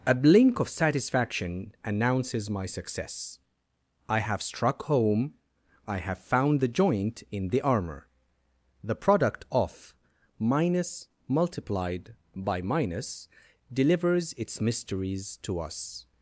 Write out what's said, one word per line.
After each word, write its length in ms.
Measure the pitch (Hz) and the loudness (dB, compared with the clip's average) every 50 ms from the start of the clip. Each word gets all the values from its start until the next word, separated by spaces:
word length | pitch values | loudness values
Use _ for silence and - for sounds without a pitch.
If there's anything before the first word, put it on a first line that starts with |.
| - | 2
A 80 | 131 127 | 0 0
blink 440 | 127 135 147 180 220 254 262 240 - | 6 6 8 8 10 8 6 4 2
of 80 | 127 | -4
satisfaction 1080 | - - - 165 156 139 139 - - - 127 120 - - - 101 87 87 92 95 - - _ - | -4 0 0 0 0 0 0 -4 0 0 0 0 0 -2 -6 -4 -4 -6 -6 -8 -10 -16 _ -6
announces 640 | 110 104 104 113 123 131 131 123 - - 113 104 107 | -4 -2 0 2 2 2 0 0 -2 -4 -6 -4 -4
my 160 | 104 98 95 | -4 -4 -4
success. 720 | 92 - - 87 - - - 80 - - - - - - _ _ _ _ _ _ _ _ _ _ _ _ _ _ - | -6 -8 -10 -10 -8 -8 -8 -8 -8 -10 -12 -12 -14 -16 _ _ _ _ _ _ _ _ _ _ _ _ _ _ -2
I 80 | 110 | -2
have 240 | 110 104 113 104 95 | -2 0 -2 -4 -4
struck 440 | - - - - 120 123 139 - - | -4 -8 -6 0 0 0 0 -2 -2
home, 500 | - 151 131 113 107 104 107 127 151 - _ _ _ _ _ _ _ _ _ _ | 0 2 4 4 4 4 2 0 -2 -6 _ _ _ _ _ _ _ _ _ _
I 100 | - 101 | -6 -6
have 200 | 92 80 95 92 | -4 -4 -4 -6
found 420 | - - - - 127 135 147 151 139 | -6 -2 0 2 2 4 4 4 2
the 80 | 131 | 2
joint 540 | 120 113 - 190 190 123 98 98 113 - - - _ | 0 2 2 2 4 2 2 0 -2 -4 -6 -14 _
in 180 | - 98 95 90 | -6 -6 -2 0
the 120 | 104 127 | 0 0
armor. 460 | - 139 127 107 90 82 73 69 - _ _ _ _ _ _ _ _ _ _ _ _ _ _ _ | 2 2 2 2 0 -4 -8 -12 -16 _ _ _ _ _ _ _ _ _ _ _ _ _ _ _
The 140 | - 107 110 | -6 -6 -6
product 480 | - - - 202 190 139 110 - - - _ | 0 4 4 4 6 4 2 0 -4 -10 _
of 440 | - 127 113 - - - - - _ _ _ _ _ _ _ _ _ | 0 0 0 0 -4 -18 -20 -20 _ _ _ _ _ _ _ _ _
minus 680 | _ 110 117 131 147 165 175 175 180 175 - - - - _ _ _ _ | _ 0 2 2 2 2 2 2 0 -2 -4 -10 -14 -18 _ _ _ _
multiplied 840 | - 127 151 175 170 - - - - 104 95 90 90 90 92 - - 113 _ _ _ _ | -2 0 0 0 0 -2 -10 -6 -4 -4 -2 -2 -2 -4 -6 -8 -14 -20 _ _ _ _
by 260 | 92 95 101 92 90 | -6 -4 -2 -2 -2
minus 680 | 90 98 131 165 139 92 82 95 117 - - - - _ _ - - _ _ _ _ _ 123 | -2 -2 0 0 0 -2 -4 -6 -6 -8 -12 -14 -16 _ _ -20 -20 _ _ _ _ _ 0
delivers 600 | 131 131 151 175 170 175 175 175 175 170 160 - | 2 4 4 4 2 2 2 2 2 0 -4 -6
its 280 | - 110 - - - | -8 -8 -8 -4 -2
mysteries 760 | 107 117 117 - - - 101 95 95 95 98 98 98 - - _ | -2 0 0 -2 -6 -6 -4 -4 -2 -4 -4 -6 -8 -10 -14 _
to 180 | - - 95 85 | -6 -6 -4 -4
us. 460 | 80 80 - - - - - - - _ _ _ | -4 -8 -10 -12 -14 -14 -16 -18 -18 _ _ _